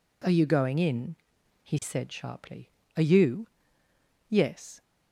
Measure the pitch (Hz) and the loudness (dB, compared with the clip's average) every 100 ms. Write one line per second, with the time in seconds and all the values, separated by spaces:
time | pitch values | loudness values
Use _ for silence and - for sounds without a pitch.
0 | _ _ 185 170 151 147 131 143 175 120 | _ _ 0 2 4 2 0 0 0 -2
1 | 131 160 _ _ _ _ - 147 - 135 | -6 -14 _ _ _ _ -6 -6 -4 -8
2 | 127 - 123 120 - - 123 _ _ - | -8 -12 -12 -14 -16 -20 -20 _ _ -4
3 | 156 190 151 151 226 _ _ _ _ _ | 4 4 4 0 -12 _ _ _ _ _
4 | _ _ _ 208 147 - - - _ _ | _ _ _ 0 0 -4 -20 -20 _ _
5 | _ | _